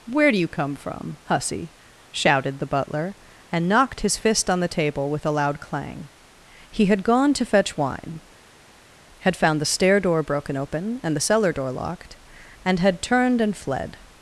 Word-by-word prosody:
'Where 295 +5 +4
do - - +1
you 170 -3 +1
come 145 -3 -4
from, 80 - -10
hussy?' - - -2 0.4
shouted 135 0 +2
the 150 - -4
butler, 150 +6 -3 0.4
and 170 0 0
knocked 255 +5 +3
his 205 -2 +2
fist 220 -2 +2
on 180 -1 +2
the 175 - 0
table 150 -4 -2
with 150 +1 -5
a 155 - +1
loud 145 0 -1
clang. - - -9 0.6
He 215 - +2
had 205 -1 +2
gone 260 +7 +4
to 255 -2 -1
fetch 200 -5 +2
wine, 150 +3 -5 1.0
had 185 -2 +1
found 160 -4 +2
the 150 - -2
stair 195 +5 +4
door 170 -5 +1
broken 145 0 -4
open 155 - -5
and 155 -2 -2
the - - -3
cellar 205 +3 +3
door 135 -3 -5
locked, 165 +6 -9 0.5
and 185 -1 +1
had 190 -1 +2
turned 250 -1 +3
and 210 -4 0
fled. - - -7
175 Hz, 180 wpm, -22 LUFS, 150-210 Hz, 1.0 s, Where